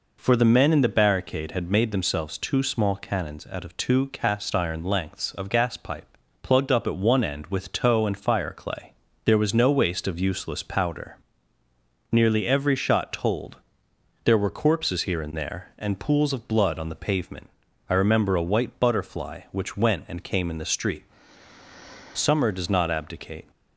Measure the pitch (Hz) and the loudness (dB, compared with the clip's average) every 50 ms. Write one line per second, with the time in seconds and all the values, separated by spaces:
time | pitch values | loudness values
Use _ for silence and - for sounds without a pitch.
0 | _ _ _ _ - - 123 113 117 113 117 123 139 151 165 151 131 113 - 110 | _ _ _ _ 2 2 4 6 6 6 6 6 6 6 4 4 2 2 4 4
1 | 107 104 98 92 - - - 82 78 78 - 92 87 85 98 107 120 110 107 95 | 4 4 4 2 -2 -4 -6 -6 -6 -4 -4 -6 -2 0 2 2 2 2 -2 -2
2 | 90 - - 85 78 76 - - - - - 131 135 - - - 107 101 98 - | -2 -2 -2 -2 -4 -6 -8 -10 -6 -2 -2 -2 -2 -2 -2 0 0 0 0 -4
3 | - - 101 95 85 76 76 78 - - - 90 87 82 - - - - 127 131 | -4 -4 -4 -4 -4 -6 -8 -12 -12 -10 -10 -10 -10 -10 -8 -8 -2 0 0 0
4 | 135 135 - - - 110 104 104 - - - 95 87 82 80 80 82 92 101 95 | 0 -2 -6 -2 -2 -2 -2 -2 -6 -2 -2 -2 0 -2 -4 -4 -2 -2 -2 -2
5 | 80 80 - - - - - - 95 101 117 117 120 120 - - _ - 80 78 | -2 -6 -10 -10 -10 -10 -8 -10 -6 -2 0 0 0 -2 -4 -12 _ -10 -10 -10
6 | - _ _ _ _ _ _ _ - - 127 131 139 131 135 117 - 107 80 90 | -10 _ _ _ _ _ _ _ 0 2 2 2 4 2 0 0 0 -2 -4 0
7 | 95 110 131 135 110 76 71 76 76 82 98 92 - - - - - 123 117 113 | 2 2 2 2 0 -2 -4 -8 -8 -4 -4 -4 -4 -6 -6 0 2 2 2 2
8 | 110 104 98 - - - 117 101 76 82 - - - - - - - - _ _ | 2 0 -2 -2 -2 0 0 0 -2 -4 -8 -10 -8 -8 -8 -8 -10 -18 _ _
9 | _ _ _ _ _ - 110 107 107 101 104 117 120 135 147 139 110 85 90 - | _ _ _ _ _ 2 4 4 2 2 2 4 4 4 4 2 2 0 0 -4
10 | - 98 85 87 92 95 92 - - - 76 - - - - 101 92 87 80 - | -4 -4 -2 0 0 0 0 -2 -6 -8 -8 -8 -8 -4 -2 -2 -2 -2 -4 -8
11 | - - - - _ _ _ _ _ _ _ _ _ _ _ _ _ _ _ _ | -12 -14 -16 -20 _ _ _ _ _ _ _ _ _ _ _ _ _ _ _ _
12 | _ _ - 117 117 113 110 110 98 104 131 139 139 147 135 123 - - 120 92 | _ _ 2 4 4 4 4 2 2 0 0 0 2 0 0 0 2 2 2 2
13 | - - - - - 117 95 76 - - - - _ _ _ _ _ _ _ _ | 0 -4 -8 -2 -2 -2 -2 -2 -6 -12 -16 -20 _ _ _ _ _ _ _ _
14 | _ _ _ _ _ - 113 104 101 98 - - - 151 160 160 - - 92 85 | _ _ _ _ _ 2 4 4 2 0 -2 2 2 2 2 2 -2 -4 -4 -4
15 | - - 90 82 78 76 78 78 73 69 - 92 - - _ - 107 104 98 98 | -2 -2 -4 -4 -4 -6 -6 -6 -6 -6 -8 -10 -14 -16 _ -6 -4 -4 -4 -4
16 | - - 147 147 151 143 135 120 - - 110 110 101 87 80 82 80 80 80 - | -2 0 2 2 2 0 -2 -6 -4 0 2 2 2 2 0 -2 -6 -6 -8 -6
17 | - - 101 92 87 _ - - - - _ _ _ _ _ _ _ _ 92 95 | -2 -2 -2 -2 -2 _ -14 -16 -16 -20 _ _ _ _ _ _ _ _ 2 2
18 | 98 104 110 110 104 95 95 87 85 87 101 113 123 - _ _ 127 120 113 104 | 4 4 4 4 4 2 2 0 0 0 0 0 0 -2 _ _ 0 2 2 0
19 | - - - 85 71 71 76 80 - - - 95 92 - - 98 110 117 101 78 | -4 -4 -8 -8 -8 -8 -10 -14 -14 -8 -6 -6 -6 -6 -2 0 2 2 2 0
20 | - - 87 87 - - - 95 90 85 82 80 78 - - - - 110 - - | -4 -8 -10 -10 -6 -2 -2 -2 0 -2 -4 -4 -4 -6 -6 -2 -2 -4 -4 -4
21 | _ _ _ _ _ _ - - - - - - - - - - - - - - | _ _ _ _ _ _ -20 -20 -20 -20 -20 -20 -20 -20 -20 -20 -20 -20 -20 -20
22 | - - - - - - 151 156 131 110 92 92 90 85 101 90 85 82 82 78 | -20 -12 -8 -4 0 0 2 2 2 0 0 -2 -2 0 2 2 2 2 -2 -4
23 | 78 - 85 - - - 80 82 - _ _ _ _ _ _ | -4 -8 -14 -14 -12 -12 -12 -14 -14 _ _ _ _ _ _